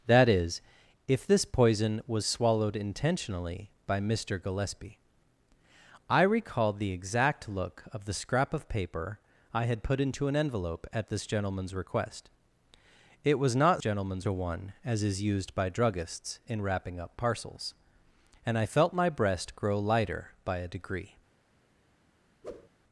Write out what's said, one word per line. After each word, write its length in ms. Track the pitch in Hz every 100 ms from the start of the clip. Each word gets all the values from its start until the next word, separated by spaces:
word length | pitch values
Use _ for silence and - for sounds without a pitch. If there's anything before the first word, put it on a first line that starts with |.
| -
That 220 | 123 123
is, 320 | 95 85 - - - _ _ -
if 200 | 135 -
this 180 | 196
poison 560 | - - 117 104 110 110 -
was 180 | 110
swallowed 500 | - - 117 110 107
intentionally 920 | 104 104 95 147 180 - 90 87 90 104 _
by 140 | - 98
Mister 400 | 104 113 - 98
Gillespie." 580 | 98 95 98 - 95 - _ _ _ _ _ _ _ - - - -
I 140 | 135
recalled 560 | 190 226 - - 107 104
the 120 | 101
exact 560 | 90 95 117 139 147 -
look 360 | 95 90 - -
of 140 | 104
the 80 | 101
scrap 400 | 98 - 127 139
of 140 | 151 -
paper 520 | 110 87 82 87 104 _ _ _
I 120 | 113
had 180 | 117 117
put 180 | - 135
into 260 | 139 - 139
an 80 |
envelope 520 | 147 151 113 87 82 -
at 180 | 117 104
this 160 | 104
gentleman's 500 | - 107 101 95 92
request. 540 | 95 87 117 95 - - _ _ _ _ - _ - - _
It 160 | 143 139
was 160 | 139
not 280 | 120 156 185
gentleman's 500 | 113 101 95 92
a 80 | 101
one 400 | 95 87 85 95 -
as 180 | - 110
is 200 | 104 95
used 320 | 104 101 92
by 140 | - 92
druggists 720 | 87 117 90 82 - - - -
in 160 | 110
wrapping 360 | 98 92 92 87
up 180 | 85 -
parcels, 580 | 120 87 - - - - _ _ _ _ _ -
and 120 | - 113
I 100 | 107
felt 260 | 147 175
my 160 | 180 175
breast 460 | 147 104 92 -
grow 240 | - 104 104
lighter 540 | 104 117 107 80 - _
by 140 | - 90
a 100 | 87
degree. 480 | 95 - 92 92 - _ _ _ _ _ _ _ _ _ _ _ _ - - - _ _